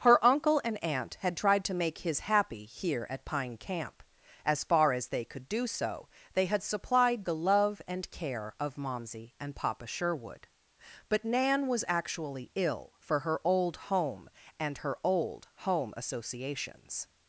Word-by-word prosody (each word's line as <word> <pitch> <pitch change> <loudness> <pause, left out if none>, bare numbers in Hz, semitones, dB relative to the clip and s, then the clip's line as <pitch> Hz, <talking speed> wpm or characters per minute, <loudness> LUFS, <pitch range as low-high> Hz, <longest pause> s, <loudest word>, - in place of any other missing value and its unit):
Her 240 -2 +9
uncle 295 +4 +7
and 220 -3 -2
aunt 140 -7 -1
had 180 -2 0
tried 200 0 +4
to 190 - 0
make 170 -3 0
his 165 -5 0
happy 200 - +2
here 120 - -3
at 130 - -7
Pine 130 -6 -3
Camp. 170 - -6 0.4
As 150 -1 +3
far 155 -5 +6
as 125 -1 -3
they 115 - -2
could 130 -1 -12
do 235 - -1
so - - -3 0.2
they 190 0 +3
had 205 +1 +1
supplied 240 +1 +3
the 170 -2 0
love 200 +5 +3
and 180 0 -5
care 120 -10 -6
of 145 -1 -4
Momsey 120 -3 -6
and 145 0 -6
Papa 120 - -3
Sherwood. 160 -2 -4 0.6
But 215 +1 +2
Nan 265 +3 +3
was 245 -3 +1
actually 155 -6 -2
ill 190 -3 -1
for 150 -3 +1
her 160 +1 -1
old 180 -1 +3 0.2
home 170 -8 0 0.3
and 150 -2 -3
her 140 -2 -3
old 185 -1 0 0.2
home 155 - +1
associations. 125 +3 -5
170 Hz, 165 wpm, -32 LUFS, 135-200 Hz, 0.6 s, Her